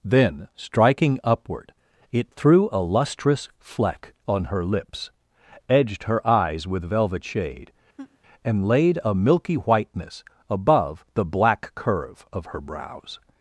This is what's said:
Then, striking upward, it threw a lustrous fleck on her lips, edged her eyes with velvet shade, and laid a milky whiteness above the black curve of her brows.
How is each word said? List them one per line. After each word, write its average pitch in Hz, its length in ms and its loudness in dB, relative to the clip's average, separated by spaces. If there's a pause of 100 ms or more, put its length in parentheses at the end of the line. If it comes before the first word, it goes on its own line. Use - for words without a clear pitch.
Then, 101 520 2
striking 131 680 2
upward, 98 500 -4 (380)
it 120 220 -4
threw 175 380 4
a 98 100 -2
lustrous 127 680 0 (100)
fleck - 540 -6 (140)
on 98 180 -2
her 90 200 -4
lips, - 460 -8 (580)
edged 127 340 2
her 113 240 -2
eyes 85 400 0
with 90 160 -4
velvet 92 400 -2
shade, 80 480 -8 (720)
and 104 240 0
laid 160 360 2
a 107 100 0
milky 170 420 2
whiteness 110 680 -2 (260)
above 95 640 0
the 104 120 0
black 98 500 0
curve 85 560 -4
of 87 160 -8
her - 140 -10
brows. 71 580 -14 (200)